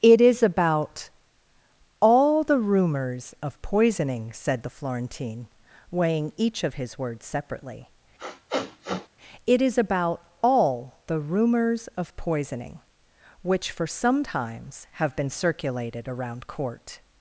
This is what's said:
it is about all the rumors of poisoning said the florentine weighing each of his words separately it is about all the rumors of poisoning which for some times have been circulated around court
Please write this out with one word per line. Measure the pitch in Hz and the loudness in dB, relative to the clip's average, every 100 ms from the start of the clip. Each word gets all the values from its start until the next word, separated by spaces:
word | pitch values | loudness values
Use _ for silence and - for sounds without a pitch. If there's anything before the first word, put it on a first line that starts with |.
it | 226 226 | 10 10
is | 240 240 | 8 6
about | 214 175 170 156 151 - - _ _ _ _ _ _ _ _ _ | 2 4 2 2 -2 -10 -18 _ _ _ _ _ _ _ _ _
all | 220 247 285 311 | 6 6 6 4
the | 302 277 | 2 2
rumors | 208 196 175 139 131 123 - - | 4 4 2 0 -4 -6 -12 -10
of | 147 - | -10 -8
poisoning | - 202 226 196 143 120 113 | -2 2 2 2 -2 -4 -8
said | - - 127 | -6 -4 -4
the | 120 | -6
florentine | - 139 123 123 - 127 113 117 _ _ - - | -10 -6 -6 -6 -8 -10 -10 -14 _ _ -20 -8
weighing | 175 165 160 151 - | -2 0 0 -4 -2
each | 226 - | -2 0
of | 156 | -6
his | - 123 - | -4 -10 -6
words | 127 117 - | -8 -8 -8
separately | 147 - 127 135 113 123 _ _ _ - - _ 269 - - - 190 - _ - - - | -8 -6 -12 -10 -16 -20 _ _ _ -18 -18 _ -4 -4 -14 -8 -8 -8 _ -20 -8 2
it | 247 | 4
is | 262 233 | 4 2
about | 202 185 170 170 _ _ | 0 0 0 -2 _ _
all | 240 269 160 123 127 _ - | 2 4 2 0 -10 _ -6
the | 160 | -4
rumors | 147 190 233 233 233 233 - - | -2 0 2 2 0 -2 -6 -8
of | 175 - | -8 -6
poisoning | - 156 143 120 - - _ _ _ _ - - | -4 -2 -4 -8 -10 -16 _ _ _ _ -20 -10
which | 175 185 - | -2 -2 -2
for | - 165 | -6 -6
some | - 240 277 | -2 0 0
times | 285 143 113 117 127 - - | -2 -4 -6 -10 -14 -18 -20
have | - 156 135 | -4 -4 -2
been | 139 | -6
circulated | - 175 156 143 123 120 117 123 | -2 -2 -2 -6 -4 -6 -8 -10
around | 123 123 120 - | -8 -8 -10 -12
court | - 131 117 - - _ _ | -8 -8 -8 -18 -20 _ _